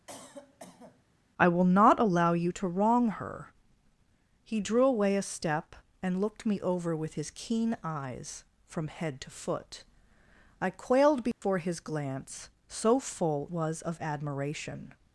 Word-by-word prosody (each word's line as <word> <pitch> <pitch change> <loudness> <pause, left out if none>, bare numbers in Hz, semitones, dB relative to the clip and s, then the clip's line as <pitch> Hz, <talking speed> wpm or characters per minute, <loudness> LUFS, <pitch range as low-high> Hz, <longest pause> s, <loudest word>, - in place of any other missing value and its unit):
I 175 - +8
will 180 +1 +4
not 200 +7 +8
allow 175 -7 +4
you 170 +1 +1
to 190 +1 -4
wrong 225 +6 +4
her." - - -10 0.9
He 220 -2 -4
drew 225 +6 +3
away 205 -7 +3
a 195 - 0
step 160 -4 -4 0.3
and 185 0 -2
looked 215 +2 -4
me 205 -3 0
over 175 -2 -1
with 155 0 -7
his 150 -1 -7
keen 230 0 -2
eyes 145 -6 -8 0.2
from 165 -3 -7
head 150 -4 -7
to - - -12
foot. - - -8 0.8
I 185 - 0
quailed 265 +8 +4
before 215 -5 -1
his 170 -1 -5
glance, 140 -3 -8 0.2
so 235 +4 +3
full 155 - -3
was 160 -2 -3
of 165 0 -7
admiration. 150 -1 -6
180 Hz, 140 wpm, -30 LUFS, 155-215 Hz, 0.9 s, I